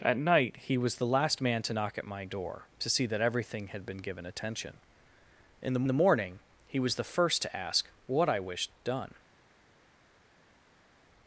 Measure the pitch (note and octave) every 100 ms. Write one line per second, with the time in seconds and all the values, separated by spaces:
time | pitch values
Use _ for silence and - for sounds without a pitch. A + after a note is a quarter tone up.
0 | - A#2+ D#3 E3+ B2 - - B2+ A#2+ -
1 | A#2+ C3 D3+ - B2+ A#2 - A2 G#2 -
2 | G#2 G2 F#2+ G2 E2+ - - - A2+ -
3 | A#2+ G#2+ A#2 A#2+ G#2+ A2 G2+ G#2 F#2 F#2+
4 | G2 F2+ F2 - A2 A2+ - - - -
5 | - - - - - - - B2+ C3+ C3
6 | F#3+ C3+ F#2+ F#2 - - - C#3 B2+ -
7 | A2 - F3 - - F#2+ F2 - - -
8 | - C3+ E3+ A2 F#2 F2+ - - - B2+
9 | G2+ - _ _ _ _ _ _ _ _
10 | _ _ _ _ _ _ _ _ _ _
11 | _ _